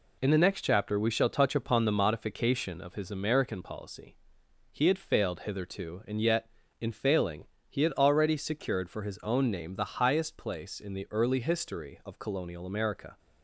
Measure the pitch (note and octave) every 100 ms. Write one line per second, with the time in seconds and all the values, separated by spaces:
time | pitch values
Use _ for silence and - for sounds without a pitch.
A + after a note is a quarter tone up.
0 | _ _ C3+ D#3 F3+ F#3+ - G#2+ - G#2
1 | A2 - B2 - C#3 - - A#2+ A2 G#2
2 | G2+ A2 A2+ - A#2+ C3+ - E2+ F2 -
3 | F#2 F#2+ G2+ C3 B2+ F#2+ - E2 E2 -
4 | D#2+ - - - _ _ _ - D#3+ F#3+
5 | - A#2 F#2+ F2 - F#2+ F2+ - E2+ F#2
6 | G#2 G#2+ A2+ A2+ - _ _ _ A#2+ -
7 | C3+ D#3 G2 D2+ - _ _ - D#3 C#3+
8 | C#3 D3 D#3 D#3 - - - F#2+ F#2 G#2+
9 | G#2 G2 G#2+ B2+ C3 F#2 D#2+ F#2+ G2+ -
10 | B2+ D3+ D#3+ - A2 E2+ G2 - G2+ F#2+
11 | - G#2+ B2 C3 B2 E3+ - F2+ C#2+ -
12 | - - - F#2+ F2 F2 F#2 G2+ A2 G2
13 | - - _ _